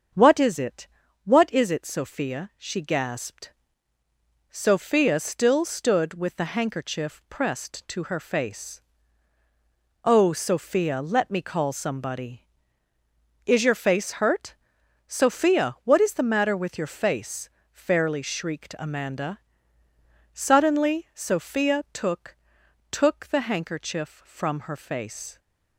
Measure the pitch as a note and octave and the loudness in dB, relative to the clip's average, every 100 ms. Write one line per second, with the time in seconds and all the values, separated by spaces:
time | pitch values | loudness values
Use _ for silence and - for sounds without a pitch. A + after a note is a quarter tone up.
0 | _ - C4+ D4+ C4 D#3 B2 - - _ | _ 6 6 8 2 0 -8 -8 -20 _
1 | _ _ F#3+ A#3 A#3 C4 A3 D#3+ - - | _ _ 4 6 6 2 0 -2 -4 -8
2 | C3 - C3+ B2+ G3 _ - G3+ D3+ D3+ | -6 -6 -6 -6 -10 _ -8 -8 -2 -2
3 | B2+ B2 - _ - _ _ _ _ _ | -2 -6 -12 _ -20 _ _ _ _ _
4 | _ _ _ _ _ - - G3 - D4 | _ _ _ _ _ -2 2 2 2 2
5 | C4+ D#3 - - A#3+ C#4+ E4+ - B3 F#3 | 2 2 -4 0 2 2 -2 -2 2 2
6 | D#3+ E3+ F3 - E3 A#3 A3+ F3+ - - | 0 -4 -6 -4 -4 -2 -4 -6 -8 -6
7 | D3+ - _ - B3+ B2+ - - - - | -6 -8 _ -4 -4 -4 -10 -16 -12 -10
8 | D#3+ E3 - E3 A#2+ - - - _ _ | -6 -8 -4 -4 -4 -8 -16 -18 _ _
9 | _ _ _ _ _ _ _ _ _ _ | _ _ _ _ _ _ _ _ _ _
10 | A#3+ A#3 F#3+ D#3 - F3 - G3 E3 C3 | 4 6 6 2 -2 -2 0 -2 -2 -2
11 | D3 A#3+ - G3 - F3+ C#3+ - D#3 C3+ | 0 -2 0 -4 -4 -2 -2 -2 -6 -6
12 | C3 B2+ B2 B2 _ _ _ _ _ _ | -6 -8 -10 -14 _ _ _ _ _ _
13 | _ _ _ _ - A#3 B3 A3+ G3+ F#3 | _ _ _ _ 2 4 4 2 2 2
14 | - - G#3+ F4+ - _ _ _ _ _ | -2 0 0 0 -6 _ _ _ _ _
15 | _ - B3+ - E4+ F4+ C3 - - D4+ | _ 0 0 4 2 4 0 -4 2 4
16 | G#4 - B3 G#3+ G#3 G3 F3+ - D3+ - | 4 0 -2 0 0 -2 -4 -6 -10 -2
17 | G#3+ B2+ - - - _ _ _ - E3+ | -2 -2 -6 -14 -14 _ _ _ 0 0
18 | D#3+ D3+ C3 - E3+ D3+ - - D3+ C#3+ | 0 -4 -6 -8 -6 -8 -12 -10 -8 -6
19 | C#3 C3+ D3 G3+ _ _ _ _ _ _ | -6 -6 -8 -10 _ _ _ _ _ _
20 | _ _ _ - - C#4 D#4 D4 D4+ D#4+ | _ _ _ -12 4 6 6 2 0 -2
21 | - - - F3 - C#4 C#4+ C#4+ - - | -8 -14 -2 -2 -2 -2 0 0 -4 -6
22 | G3+ F3 - _ _ _ _ _ _ - | -4 -4 -10 _ _ _ _ _ _ 2
23 | C#4+ - - C#4+ A3+ F#3 E3 D#3+ - E3+ | 2 2 -4 -4 -2 -6 -6 -10 -8 -8
24 | D3+ _ _ - E3 D3 - D3 - B2+ | -8 _ _ -6 -4 -4 -8 -12 -6 -8
25 | A2 - - - _ _ _ | -8 -12 -16 -18 _ _ _